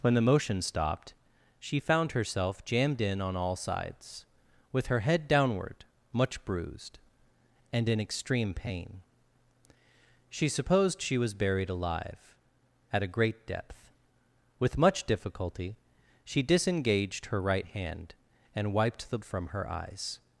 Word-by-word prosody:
When 120 0 +5
the 120 - +6
motion 115 -7 +4
stopped, 75 -2 -2 0.5
she 145 - -1
found 160 +2 +3
herself 95 -5 -1
jammed 130 +2 +2
in 100 -2 0
on 95 -1 -2
all 90 0 -1
sides, 90 0 -6 0.5
with 130 -1 0
her 125 -2 +2
head 160 +2 +2
downward, 135 - +2 0.3
much 130 +1 0
bruised; 90 -5 -6 0.7
and 115 -1 +1
in 115 -1 +3
extreme 110 0 -1
pain. 95 +2 -8 1.3
She 155 - 0
supposed 180 +6 +3
she 130 - +1
was 115 -4 0
buried 95 -1 +1
alive, 90 -2 -4 0.7
at 100 0 +2
a 90 -3 -5
great 115 0 +1
depth; - - -10 0.7
with 125 +1 +1
much 190 +6 +6
difficulty, 90 -3 -3 0.5
she 140 - +1
disengaged 135 - +3
her 105 - -1
right 95 -1 +1
hand, 90 -1 -8 0.4
and 105 -1 -1
wiped 110 +1 +1
the 120 - -1
from 95 -4 -5
her - - -5
eyes. - - -6
110 Hz, 135 wpm, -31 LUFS, 95-130 Hz, 1.3 s, the